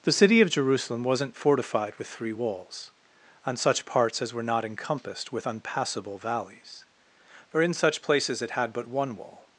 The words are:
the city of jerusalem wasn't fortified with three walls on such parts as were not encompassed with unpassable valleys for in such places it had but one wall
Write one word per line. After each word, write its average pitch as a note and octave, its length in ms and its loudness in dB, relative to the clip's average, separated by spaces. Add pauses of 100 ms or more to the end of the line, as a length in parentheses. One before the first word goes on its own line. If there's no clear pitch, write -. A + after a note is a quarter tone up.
the E3 80 2
city G#3+ 300 8
of F#3+ 80 6
jerusalem C3 540 0
wasn't B2+ 320 -2
fortified A#2+ 600 2
with G#2 100 -10
three A2+ 260 -8
walls G#2+ 600 -6 (540)
on B2+ 120 -4
such - 260 2
parts A#2+ 380 2
as A#2 120 -6
were A#2 80 -6
not A#2 220 0
encompassed A2 680 -6
with A#2 140 -6
unpassable A2 720 -6
valleys A2 680 -8 (640)
for D#3 120 0
in F3 120 2
such - 280 2
places C3+ 400 0
it A2+ 100 -6
had A#2+ 200 0
but A#2 160 -6
one C3 280 -4
wall - 320 -18 (100)